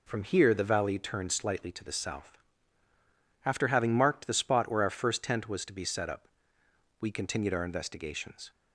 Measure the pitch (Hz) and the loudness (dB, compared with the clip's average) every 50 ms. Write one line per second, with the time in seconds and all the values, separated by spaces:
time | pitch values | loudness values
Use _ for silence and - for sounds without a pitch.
0 | _ - - 107 98 - - 185 156 117 110 98 98 104 110 104 101 101 98 101 | _ -6 -6 -6 -4 2 4 6 6 6 6 4 2 2 2 2 4 2 -2 -2
1 | - - - 101 92 90 - - - 107 98 - - 90 - - - - - - | -4 -6 -6 -4 -4 -2 -4 -2 -2 -2 -4 -2 -6 -10 -12 -10 -12 -8 -8 -6
2 | - 92 71 71 - - _ _ _ _ _ _ _ _ _ _ _ _ _ _ | -6 -6 -8 -10 -12 -18 _ _ _ _ _ _ _ _ _ _ _ _ _ _
3 | _ _ _ _ _ _ _ _ _ 135 131 - 139 123 131 127 117 117 113 120 | _ _ _ _ _ _ _ _ _ -4 0 0 0 2 4 4 4 4 4 6
4 | 131 147 143 - - - 113 - - - 135 120 110 - 117 107 104 95 - - | 6 4 4 0 -6 -2 -2 -2 2 4 2 2 2 2 2 2 2 2 0 0
5 | - 117 113 - - - 120 113 104 107 101 90 - - 98 98 90 - - - | 0 0 0 -2 -2 -2 -2 -2 -2 -4 -6 -6 -6 -8 -8 -6 -6 -4 -4 -4
6 | 87 80 71 - _ _ _ _ _ _ _ _ _ _ _ _ _ _ _ _ | -4 -6 -6 -10 _ _ _ _ _ _ _ _ _ _ _ _ _ _ _ _
7 | - 110 - - 98 - - 113 104 101 90 87 87 87 87 85 80 - - 80 | -6 -4 -2 -4 -6 -2 -2 0 0 0 0 0 -2 -2 -4 -6 -6 -6 -10 -8
8 | 80 76 - - - - - - - - _ _ _ _ | -8 -8 -8 -8 -10 -12 -14 -18 -18 -18 _ _ _ _